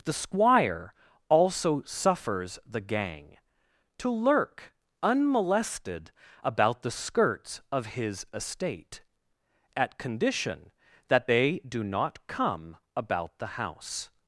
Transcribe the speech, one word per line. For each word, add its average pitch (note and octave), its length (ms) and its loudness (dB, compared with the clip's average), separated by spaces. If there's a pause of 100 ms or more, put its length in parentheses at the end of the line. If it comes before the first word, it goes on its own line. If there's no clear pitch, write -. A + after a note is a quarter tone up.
The D#3 100 -4
squire F#3+ 800 2 (360)
also D#3+ 540 4
suffers G2+ 800 -2
the A2+ 160 -6
gang F#2+ 560 -6 (600)
to B3+ 120 -4
lurk A#3+ 640 0 (300)
unmolested G#3 1080 0 (320)
about A#2 380 2
the A#2+ 100 -2
skirts - 720 -2 (100)
of C3 160 -2
his G#2+ 460 -4
estate, - 680 -8 (760)
at C3 220 -2
condition A2+ 760 -2 (360)
that B2+ 220 2
they B2+ 420 2
do A#2 160 -4
not G2+ 420 -4
come E2 500 -4 (200)
about F2+ 420 -4
the - 200 -10
house. - 520 -8 (180)